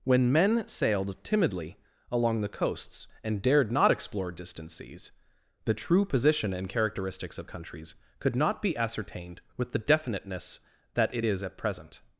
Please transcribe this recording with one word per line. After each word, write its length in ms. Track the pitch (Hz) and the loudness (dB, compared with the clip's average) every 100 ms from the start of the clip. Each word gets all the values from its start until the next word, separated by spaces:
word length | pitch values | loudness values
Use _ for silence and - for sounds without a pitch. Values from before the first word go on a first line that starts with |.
When 280 | - 127 123 | 4 4 6
men 360 | 147 202 233 - | 4 4 2 0
sailed 480 | - 117 101 98 95 | 0 2 2 0 -6
timidly 540 | - 214 156 92 80 - _ _ _ | 0 2 2 0 -8 -10 _ _ _
along 300 | 120 117 113 | 0 2 2
the 80 | 104 | -2
coasts, 580 | - 151 82 - - - - | -2 -2 -2 -6 -8 -10 -8
and 180 | 113 104 | -4 0
dared 300 | 107 147 110 | 4 4 4
not 200 | 127 202 | 4 4
explore 420 | 131 - 104 90 | 2 -2 -4 -4
distant 400 | 87 87 - 80 | -6 -10 -8 -8
seas, 400 | - - 85 - - _ _ _ _ - | -10 -10 -12 -14 -16 _ _ _ _ -2
the 80 | |
true 320 | 110 - 175 202 | -2 4 2 4
position 480 | 127 135 147 104 | 4 4 2 -2
and 140 | 92 92 | -2 -2
characteristics 720 | 120 107 - 95 - 90 - | 0 0 -2 -4 -4 -8 -8
of 100 | 87 | -10
countries 500 | 85 82 80 80 - _ _ | -12 -10 -12 -12 -16 _ _
could 160 | 135 117 | -2 2
not 260 | 156 208 | 0 0
be 160 | 208 135 | -2 0
ascertained 640 | 113 - 101 95 87 87 _ - | -2 -4 -6 -10 -10 -14 _ -6
with 140 | 123 | -2
the 80 | - | -2
definiteness 800 | - 151 - 101 98 90 - - _ _ _ | 4 2 2 -4 -4 -6 -6 -8 _ _ _
that 200 | - 110 | 0 0
it 120 | 120 | 2
is 180 | 113 95 | 0 0
at 160 | 95 - | -4 -4
present. 440 | 110 85 80 - - | -4 -4 -10 -18 -18